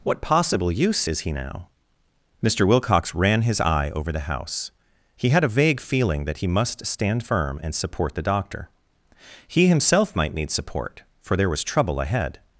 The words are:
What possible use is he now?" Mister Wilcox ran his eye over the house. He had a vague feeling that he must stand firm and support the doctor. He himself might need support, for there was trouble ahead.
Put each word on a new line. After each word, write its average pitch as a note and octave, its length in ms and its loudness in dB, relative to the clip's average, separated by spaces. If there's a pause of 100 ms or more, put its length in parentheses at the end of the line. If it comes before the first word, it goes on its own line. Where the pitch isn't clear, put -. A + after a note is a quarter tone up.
What - 180 -2
possible G#2 500 2
use D#3+ 360 0
is D#2 140 -2
he E2 120 -4
now?" C2+ 360 -8 (720)
Mister G#2+ 260 2
Wilcox G#2 480 4
ran G2+ 280 2
his A2+ 180 0
eye D2 340 0
over D#2 180 -4
the D2+ 180 -6
house. - 420 -8 (460)
He B2+ 100 0
had D#3+ 160 4
a A2+ 140 0
vague D3 220 2
feeling F#2 440 0
that D2+ 140 -4
he G2+ 80 -2
must G2 400 -2
stand A2 360 -2
firm D#2 420 -2
and D#2+ 120 -6
support - 400 -4
the E2 140 -4
doctor. - 400 -4 (800)
He F3+ 200 4
himself F3+ 460 2
might D2+ 200 -2
need D#2 160 -6
support, - 500 -8 (220)
for - 140 -2
there F#2+ 120 2
was D2+ 160 -2
trouble E2 380 0
ahead. E2+ 380 -4 (200)